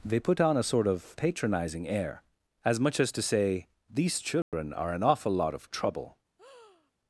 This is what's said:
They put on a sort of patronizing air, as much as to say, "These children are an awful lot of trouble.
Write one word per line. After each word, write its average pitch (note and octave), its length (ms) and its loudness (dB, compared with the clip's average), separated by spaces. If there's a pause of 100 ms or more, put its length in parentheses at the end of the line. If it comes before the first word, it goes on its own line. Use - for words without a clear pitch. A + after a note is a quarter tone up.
They A2 160 0
put F3 220 2
on D#3 160 4
a A#2 60 2
sort A2+ 240 2
of F#2 280 -2
patronizing F2 720 -2
air, F2 360 -4 (420)
as A#2 140 2
much C#3 200 2
as C3+ 120 2
to A2 100 -4
say, G2 460 2 (220)
"These D#3 300 0
children D#2+ 520 -4
are E2+ 220 -4
an F2+ 100 -2
awful B2+ 300 2
lot D#2+ 200 0
of - 180 -14
trouble. D#2+ 460 -6 (920)